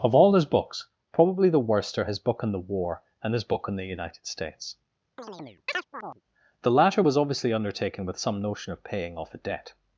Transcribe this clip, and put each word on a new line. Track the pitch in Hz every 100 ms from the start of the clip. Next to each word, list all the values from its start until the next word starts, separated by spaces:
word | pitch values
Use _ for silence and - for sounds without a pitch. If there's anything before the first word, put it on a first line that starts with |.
Of | 120
all | 131 196
his | 196
books, | 147 107 - - - _ _
probably | - 170 190 185
the | 156
worst | 113 104 - -
are |
his | 104 104
book | - -
on | 113
the | 98
war | 92 98 87 82 _ _
and | 110
his | 117
book | - 117 -
on |
the | 98
United | 95 87 85 -
States. | - - 78 _ - - _ _ _ - 226 180 139 95 - 440 - 247 202 117 _ _ _ _
The | 123
latter | 127 180 214
was | 165 135
obviously | 143 139 123
undertaken | 110 104 - 101 -
with | 92 -
some | 120 101
notion | 104 104 -
of | 85
paying | - 104 85 82
off | 80
a | -
debt. | - 78 - _ _